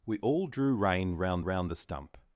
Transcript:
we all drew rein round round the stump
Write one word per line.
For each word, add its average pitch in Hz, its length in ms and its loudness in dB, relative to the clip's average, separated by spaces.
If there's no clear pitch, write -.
we 110 160 -2
all 160 280 0
drew 135 280 2
rein 92 380 2
round 87 320 0
round 90 320 -2
the 85 60 -4
stump 69 400 -10